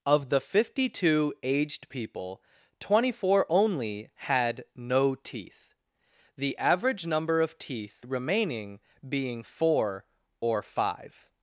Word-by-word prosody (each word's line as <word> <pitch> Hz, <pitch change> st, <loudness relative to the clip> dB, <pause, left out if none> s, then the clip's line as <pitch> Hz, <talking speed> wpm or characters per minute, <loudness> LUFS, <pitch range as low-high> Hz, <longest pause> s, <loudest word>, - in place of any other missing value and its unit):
"Of 145 Hz, -2 st, +4 dB
the 140 Hz, -, +4 dB
fifty 230 Hz, -, +1 dB
two 155 Hz, -7 st, +3 dB
aged 145 Hz, +3 st, 0 dB
people, 105 Hz, -7 st, -8 dB, 0.4 s
twenty 225 Hz, +5 st, +3 dB
four 195 Hz, -4 st, +3 dB
only 150 Hz, -, +1 dB
had 120 Hz, -2 st, 0 dB
no 130 Hz, +2 st, +2 dB
teeth, -, -, -9 dB, 0.6 s
the 135 Hz, 0 st, -2 dB
average 200 Hz, -1 st, +2 dB
number 165 Hz, 0 st, +1 dB
of 160 Hz, 0 st, 0 dB
teeth 110 Hz, -6 st, -8 dB
remaining 130 Hz, -, -1 dB, 0.3 s
being 130 Hz, -4 st, -3 dB
four 110 Hz, -11 st, 0 dB, 0.4 s
or 115 Hz, -2 st, 0 dB
five. -, -, -4 dB
140 Hz, 115 wpm, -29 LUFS, 120-170 Hz, 0.6 s, Of